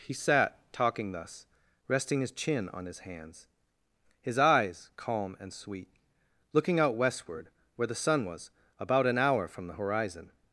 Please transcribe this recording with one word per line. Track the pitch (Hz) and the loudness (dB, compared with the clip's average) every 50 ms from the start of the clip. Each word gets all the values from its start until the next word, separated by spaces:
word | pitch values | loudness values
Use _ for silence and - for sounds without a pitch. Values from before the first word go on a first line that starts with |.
| - | -10
He | - 135 | -10 -10
sat, | - - - 147 139 110 95 - _ _ _ - | -4 2 4 4 4 4 2 0 _ _ _ -2
talking | - 123 117 - - 107 98 | 0 0 2 2 0 -6 -6
thus, | 92 85 82 - - - - _ _ _ _ _ _ _ _ | -6 -8 -10 -12 -16 -20 -20 _ _ _ _ _ _ _ _
resting | - 131 135 - - 143 135 | -2 0 0 0 0 0 0
his | 131 117 | 0 -2
chin | - - - 165 151 123 98 90 | -4 -6 -2 -2 0 0 -2 -4
on | - 92 90 | -6 -8 -10
his | 90 87 - | -10 -10 -12
hands | - 95 90 82 80 80 78 - - _ _ _ _ _ _ _ _ _ _ _ _ _ _ _ _ | -12 -12 -12 -12 -14 -16 -18 -20 -20 _ _ _ _ _ _ _ _ _ _ _ _ _ _ _ _
his | 131 117 | -2 2
eyes, | 131 143 156 156 131 107 92 87 - - - _ | 6 6 8 8 6 4 2 -4 -10 -18 -20 _
calm | - - - 117 107 101 95 95 - | -8 -4 -2 0 0 -2 -4 -6 -10
and | 101 95 | -12 -14
sweet, | - - - 104 101 95 92 _ _ _ _ _ _ _ _ _ _ _ _ _ | -14 -14 -10 -8 -8 -10 -10 _ _ _ _ _ _ _ _ _ _ _ _ _
looking | - 151 151 - 180 | 0 2 2 4 2
out | 160 156 143 113 | 4 2 2 2
westward | 113 127 127 - - - - 82 80 82 - _ _ _ _ _ | 2 2 2 0 -2 -12 -12 -14 -14 -14 -16 _ _ _ _ _
where | - 120 | -4 -4
the | 113 117 | -4 -4
sun | - - 160 156 147 110 | -2 0 2 2 2 0
was | 90 82 76 - - _ _ _ _ _ | -4 -8 -10 -14 -20 _ _ _ _ _
about | _ 95 90 127 135 131 | _ -2 2 2 4 4
an | 127 123 | 4 4
hour | 123 131 143 135 110 90 | 4 4 4 4 2 0
from | 80 - - 90 | -4 -8 -10 -10
the | 85 80 | -10 -6
horizon. | 107 104 98 104 110 110 98 85 82 - - _ _ _ _ | -6 -4 -2 0 -2 -2 -4 -8 -12 -18 -18 _ _ _ _